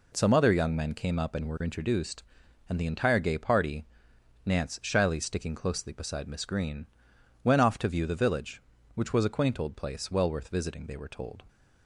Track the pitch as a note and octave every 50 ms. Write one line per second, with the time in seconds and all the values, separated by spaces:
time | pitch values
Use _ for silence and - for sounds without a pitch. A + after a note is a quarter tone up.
0 | _ _ - - A2+ G2+ A#2+ D#3 D3 A#2+ F#2 E2+ E2 D#2+ D#2+ D#2+ D2+ D#2 D#2 -
1 | - F2+ E2+ E2+ D#2+ D#2+ - D#2 D#2 D#2 D#2 D#2+ E2+ E2 - D#2+ D#2 A2+ A#2+ F#2
2 | D#2 - - - - _ _ - - - _ _ _ - F#2 E2+ E2+ E2 D#2+ -
3 | - B2+ B2 G#2 E2 F2 D#2 D2+ - - A#2+ G#2+ E2+ D2+ D2 D2+ D2+ - - -
4 | _ _ - _ _ _ _ _ _ G2 F#2 F2 D#2 C#2+ - - - - - G#2+
5 | G2+ F#2 D#2+ D2+ - - - F2+ - E2 D#2+ - - F#2 F2 - - - - -
6 | - - - D2 C#2 C2 D2 - - - G2 G2+ F2+ D#2 D2 D2 D2+ _ _ _
7 | _ _ _ _ _ _ _ _ _ A#2 C3+ C#3 B2+ A2+ - - - G2+ E2+ E2+
8 | E2 D#2+ E2+ D#2+ B2 A#2+ F2 C#2 C#2+ - - - _ _ _ _ _ _ - -
9 | A#2 - - A#2+ G#2+ G#2+ - - C#3+ C3+ A#2 - E2 D2+ D2+ - - C#2+ C2+ -
10 | - - F#2 F#2+ F#2 E2+ D#2 D2+ C#2+ - - F2+ E2 E2 - - - D2+ D2 C#2
11 | C#2 C2+ - - B1+ - - - - - _ _ _ _ _ _ _